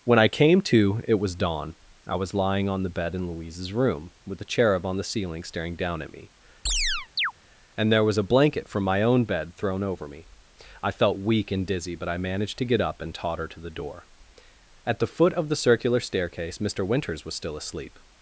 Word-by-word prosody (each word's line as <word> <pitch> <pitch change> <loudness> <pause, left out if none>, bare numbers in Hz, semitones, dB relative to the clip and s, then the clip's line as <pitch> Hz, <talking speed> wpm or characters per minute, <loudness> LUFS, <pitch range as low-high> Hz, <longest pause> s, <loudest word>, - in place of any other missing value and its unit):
When 120 -1 +6
I 110 0 +9
came 160 - +6
to 110 - +4
it 110 -2 +4
was 100 -3 -2
dawn. 80 -2 -3 0.3
I - - -2
was 90 -1 -4
lying 100 0 +1
on 95 -1 -2
the 95 - -2
bed 85 0 -4
in 90 -1 -4
Louise's 85 +2 -9
room, 105 - 0 0.2
with - - -9
the - - -10
cherub 95 -3 +3
on 95 -1 -3
the 100 - -3
ceiling 90 -8 -5
staring 85 -1 -7
down 85 -2 -4
at 70 - -11
me, - - -19 1.4
and 110 0 +2
there 110 -1 +6
was 110 -1 +2
a 105 - +3
blanket 135 +9 +4
from 105 -2 -2
my 95 +1 +2
own 120 +2 +5
bed 100 -4 -3
thrown 95 0 -3
over 90 -6 -5
me. 70 0 -17 0.5
I - - 0
felt - - +2
weak 105 0 +1
and 95 -1 -2
dizzy, 90 -3 -4
but 90 +2 -9
I 85 0 -2
managed 95 +3 -3
to 130 - -1
get 120 -2 +2
up 80 -6 -2
and 80 0 -8
totter 80 +1 -5
to - - -16
the 85 +1 -11
door. 80 - -11 0.8
At - - -1
the - - +1
foot 170 +2 +4
of 170 -3 -2
the 150 - 0
circular 120 -2 +4
staircase 85 -5 -4
Mister 100 -1 -2
Winters 110 - -2
was - - -6
still - - -6
asleep. - - -9
95 Hz, 215 wpm, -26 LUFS, 85-110 Hz, 1.4 s, I